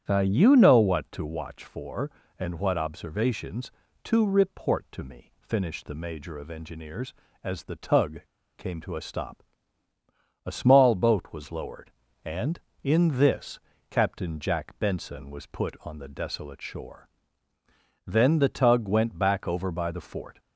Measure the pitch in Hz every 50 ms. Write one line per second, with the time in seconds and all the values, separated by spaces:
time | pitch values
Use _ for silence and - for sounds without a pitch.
0 | _ - 101 98 98 98 98 120 185 254 285 262 214 160 131 117 107 95 90 80
1 | 76 _ - - 82 76 80 82 73 64 - - - - _ 80 73 73 67 92
2 | 135 156 _ _ _ _ _ _ - 87 85 80 98 95 90 85 80 78 78 -
3 | - 80 78 104 113 131 113 - - 67 82 120 127 - _ _ _ _ _ _
4 | _ - 233 226 220 202 196 196 196 - _ - - - 110 - - _ - -
5 | 78 65 - 60 _ _ _ _ _ _ - 104 92 85 78 - - - 85 78
6 | 85 85 82 78 73 87 78 73 71 78 82 80 82 - 82 80 80 76 80 101
7 | 131 - _ _ _ _ _ _ - 95 95 87 - - 87 - - - 151 135
8 | 98 76 78 - _ _ _ _ _ _ _ - - 98 87 82 - 101 87 78
9 | - - - 85 71 60 - _ _ _ _ _ _ _ _ _ _ _ _ _
10 | _ _ _ _ _ _ _ _ _ - - - - 120 135 139 131 123 113 90
11 | 104 117 113 95 - - - 78 73 - 82 80 76 65 60 58 - _ _ _
12 | _ _ _ _ _ 80 80 87 107 147 170 - _ _ _ _ - 135 151 170
13 | 175 165 139 123 139 135 95 - - - - - _ _ _ _ _ _ - 120
14 | 110 - _ - 92 85 80 78 - 101 87 80 - - - _ 104 101 92 87
15 | - - - 71 73 71 71 73 - _ - - 107 85 - - - 85 78 76
16 | 71 71 71 - 85 76 - - 78 71 69 _ - - - 78 67 62 - -
17 | - _ _ _ _ _ _ _ _ _ _ _ _ _ _ _ _ _ _ _
18 | _ - 92 110 120 143 165 156 143 131 _ - 135 120 120 120 110 98 101 110
19 | 113 117 101 82 98 95 98 95 - 92 87 87 92 92 82 90 85 85 85 87
20 | - - - 80 - - - _ _ _ _